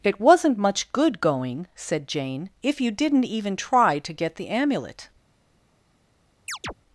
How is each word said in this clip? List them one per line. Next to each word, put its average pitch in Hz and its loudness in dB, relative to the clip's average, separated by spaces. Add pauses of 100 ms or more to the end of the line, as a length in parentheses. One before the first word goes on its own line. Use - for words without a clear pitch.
"It 202 0
wasn't 294 6
much 202 -2
good 285 0
going," 135 -2
said 151 -6
Jane, 139 -6 (140)
"if 285 -2
you 240 0
didn't 277 2
even 208 -4
try 196 2
to 156 -10
get 160 -4
the 185 -10
Amulet." 220 -4 (1800)